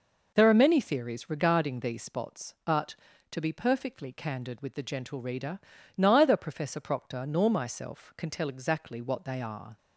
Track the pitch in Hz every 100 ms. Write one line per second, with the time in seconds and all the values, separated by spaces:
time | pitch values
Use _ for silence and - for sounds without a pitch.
0 | _ _ _ - 220 220 285 330 - 135
1 | 120 117 - 151 170 170 151 123 120 113
2 | - 127 117 - - _ - 151 - -
3 | _ _ _ - 160 - 240 254 262 -
4 | 135 - 156 131 123 120 139 151 135 135
5 | 123 139 123 127 139 190 _ - - -
6 | 196 247 302 208 - - 147 - - 135
7 | _ 127 135 156 214 196 123 - 127 -
8 | - - 160 - 151 131 127 156 - 120
9 | 120 127 - 131 117 107 107 110 _